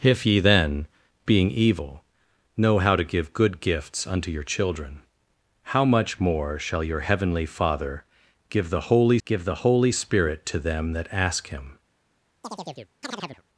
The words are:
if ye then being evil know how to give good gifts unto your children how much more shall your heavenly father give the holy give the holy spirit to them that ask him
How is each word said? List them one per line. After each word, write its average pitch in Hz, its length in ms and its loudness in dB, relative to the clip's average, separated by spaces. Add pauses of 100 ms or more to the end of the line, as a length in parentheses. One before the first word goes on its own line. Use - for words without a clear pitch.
if 127 240 2
ye 104 140 4
then 82 480 4 (400)
being 98 240 4
evil 82 520 -2 (540)
know 110 220 4
how 98 160 6
to 90 80 0
give 85 300 -4
good 104 260 2
gifts - 480 -4
unto 92 240 -4
your 76 120 -6
children 76 580 -6 (600)
how 135 240 0
much 113 340 2
more 76 380 0
shall 80 260 -4
your 80 180 -4
heavenly 90 440 0
father 76 580 -4 (460)
give 87 220 -2
the 87 180 -4
holy 120 360 4
give 92 220 -4
the 90 180 -6
holy 123 280 2
spirit 82 560 -2
to - 100 -6
them 80 360 -4
that 82 180 -6
ask 92 380 -2
him 69 280 -14 (1800)